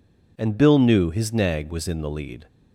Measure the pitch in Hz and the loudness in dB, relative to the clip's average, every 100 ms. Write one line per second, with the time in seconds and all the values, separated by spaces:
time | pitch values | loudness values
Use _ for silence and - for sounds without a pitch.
0 | _ _ _ - 110 104 147 147 120 110 | _ _ _ -6 -6 2 4 6 4 4
1 | 85 90 110 113 92 78 76 82 92 80 | 2 -2 -4 -2 -2 -2 -6 -8 -6 -6
2 | 76 76 69 62 - _ _ | -6 -8 -10 -14 -20 _ _